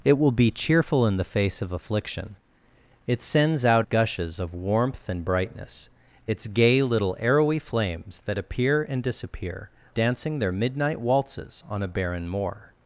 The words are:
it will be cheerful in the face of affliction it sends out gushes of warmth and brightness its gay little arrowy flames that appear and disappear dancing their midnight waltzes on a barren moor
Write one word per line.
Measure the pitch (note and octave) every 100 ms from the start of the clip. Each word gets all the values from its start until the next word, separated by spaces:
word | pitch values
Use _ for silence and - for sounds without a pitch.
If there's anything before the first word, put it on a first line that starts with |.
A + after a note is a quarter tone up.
it | C#3 C#3+
will | D3+
be | A#2 A#2
cheerful | - - D#3+ - C#3+
in | A2+ F#2+
the |
face | F2+ G#2 G2 -
of | F#2
affliction | F2+ - G#2+ - - - G2+ _ _ _ _ _ _
it | - B2
sends | - D#3 D3+ D#3
out | A#2+ A#2
gushes | G#2+ A2 A2 - E2+ E2
of | F2
warmth | F2 F#2 G#2+ B2+ C3+ -
and | F2+
brightness | F2 F#2 F#2+ - - - - _ _ _ -
its | G#2+ A2
gay | G#2 A#2 C3
little | C3 A2+ G2 -
arrowy | A#2 C#3+ D3+ D#3
flames | - A#2 G2+ E2 G2 -
that | - G2+
appear | - - B2+ D3+
and | D#3 C3
disappear | B2 - - - F2+ - - _ _
dancing | - A2+ B2 D#3 D3+
their | G2+
midnight | F#2 B2 C#3 D3 D#3
waltzes | A#2 C3+ C3+ - - - -
on | G#2
a | F#2+
barren | F#2 F2+ F2 F2
moor | G2 F#2+ G#2+ - _